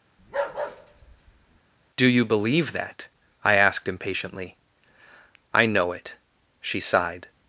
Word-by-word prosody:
Do 125 Hz, -, +6 dB
you 125 Hz, -1 st, +5 dB
believe 115 Hz, +7 st, +1 dB
that!" -, -, -8 dB, 0.4 s
I 105 Hz, -, +6 dB
asked 100 Hz, -1 st, +4 dB
impatiently. 95 Hz, 0 st, -7 dB, 1.0 s
I 110 Hz, -, +6 dB
know 100 Hz, -5 st, +1 dB
it," 90 Hz, -, -11 dB, 0.5 s
she -, -, -4 dB
sighed. -, -, -1 dB
105 Hz, 95 wpm, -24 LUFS, 95-120 Hz, 1.0 s, Do